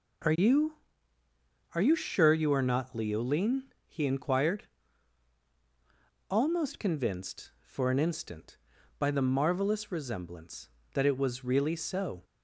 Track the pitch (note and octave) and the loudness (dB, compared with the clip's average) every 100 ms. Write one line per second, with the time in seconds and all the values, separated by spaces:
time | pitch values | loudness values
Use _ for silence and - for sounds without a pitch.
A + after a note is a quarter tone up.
0 | _ _ D#3+ E3 G#3 C#4 D#4 - _ _ | _ _ -2 4 4 4 0 -6 _ _
1 | _ _ _ _ _ _ _ E3 A3 D#4+ | _ _ _ _ _ _ _ 0 2 2
2 | - - D#3 D#3+ D3+ C#3 B2+ B2+ B2+ A2+ | 0 4 4 6 2 2 2 0 -2 -4
3 | G#2+ G#2 A#2+ D3+ G#3 C4 C4 _ _ - | -2 0 0 0 0 -2 -6 _ _ -4
4 | C#3+ C3+ - C3 D3+ G3+ - _ _ _ | -2 -2 0 0 0 -2 -10 _ _ _
5 | _ _ _ _ _ _ _ _ _ _ | _ _ _ _ _ _ _ _ _ _
6 | _ _ _ G3+ D4+ E4+ D4+ - G3 D#3 | _ _ _ 0 2 0 -2 -2 -2 0
7 | A#2+ F2+ - - - _ _ - B2+ C3 | 0 -2 -8 -14 -18 _ _ -2 0 2
8 | C3 C3 - D#2 - - _ _ _ _ | 0 -2 -10 -14 -14 -20 _ _ _ _
9 | C#3+ C#3+ C3 C3+ D#3 F3+ G3 G#3 - E3+ | -2 0 2 2 2 0 -2 -2 -4 -6
10 | C3+ G2 F2 F2 E2+ - - _ _ C#3 | -4 -6 -6 -12 -14 -18 -18 _ _ 0
11 | C#3 C3+ C3+ A#2+ B2 C3 C#3+ E3 - F#3 | 0 2 -2 -2 0 0 0 -4 -6 -4
12 | F3 F2+ - _ | -4 -8 -14 _